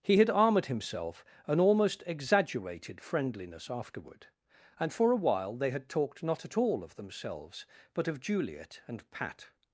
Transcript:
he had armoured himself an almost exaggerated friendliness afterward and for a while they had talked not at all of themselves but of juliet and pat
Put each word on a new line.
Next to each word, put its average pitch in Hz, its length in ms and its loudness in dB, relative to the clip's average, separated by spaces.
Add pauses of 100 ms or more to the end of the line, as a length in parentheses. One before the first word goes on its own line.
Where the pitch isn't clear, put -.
he 202 140 6
had 220 140 6
armoured 208 360 4
himself 85 580 -6 (220)
an 151 140 4
almost 208 460 4
exaggerated 127 960 -2
friendliness 107 680 -4
afterward - 580 -10 (500)
and 160 140 -2
for 233 200 4
a 247 40 4
while 110 380 2
they 131 160 0
had 131 180 -6
talked 147 340 -2
not 160 220 -2
at - 120 -8
all 208 260 0
of 82 140 -14
themselves 92 720 -10 (260)
but 170 160 -2
of 147 120 -4
juliet 104 680 -4
and 117 220 -10
pat - 380 -10 (260)